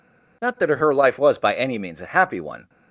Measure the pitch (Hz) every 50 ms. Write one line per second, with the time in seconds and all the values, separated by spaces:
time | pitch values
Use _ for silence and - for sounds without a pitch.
0 | _ _ _ _ _ _ _ _ 233 247 240 - 180 147 147 131 156 156 139 135
1 | 139 131 - - 143 147 120 - - 104 98 85 123 135 123 107 98 87 82 78
2 | 90 - - 180 185 - - 92 78 71 60 57 55 _ _ _ _ _